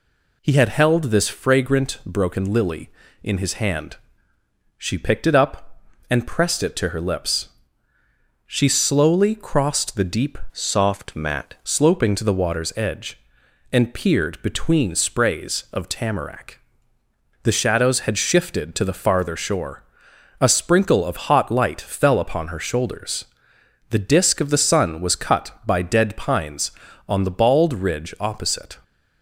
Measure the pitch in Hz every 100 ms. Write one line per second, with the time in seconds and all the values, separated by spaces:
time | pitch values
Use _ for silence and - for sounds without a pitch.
0 | _ _ _ _ - 139 113 - 156 165
1 | 143 107 - - 131 135 127 135 135 -
2 | - 95 90 95 95 113 95 78 - _
3 | - _ - 98 95 - 107 78 76 -
4 | _ _ _ _ _ _ _ _ - 92
5 | - 107 160 143 143 - - - - -
6 | _ 123 117 - 170 - 90 - 87 82
7 | 87 78 - - - _ _ _ _ _
8 | _ _ _ _ _ - 139 - - 143
9 | 151 180 208 214 - 147 139 - - -
10 | 90 110 143 - - - - 104 98 98
11 | - - 76 71 - - - - 151 185
12 | 107 101 107 95 90 85 80 - 104 -
13 | - - _ _ _ _ _ 127 120 -
14 | 202 127 78 - 107 - - 160 107 80
15 | - - 113 80 87 - - - 85 -
16 | 113 98 73 - - - _ _ _ _
17 | _ _ _ _ 120 - 113 113 127 127
18 | - 104 - 175 - 87 78 - 95 -
19 | 107 92 85 82 - 98 73 69 _ _
20 | _ _ _ _ 123 - - 180 190 120
21 | 85 - - 143 - 120 104 76 - -
22 | 143 113 82 87 80 82 - 123 123 -
23 | - - - _ _ _ _ _ _ 107
24 | 98 151 185 - 143 147 - 160 95 80
25 | 90 - - 101 - - 113 90 87 113
26 | 107 - - 123 76 71 - - - -
27 | - 98 95 90 117 143 165 110 92 78
28 | 80 - 107 104 - - - - _ _
29 | _ _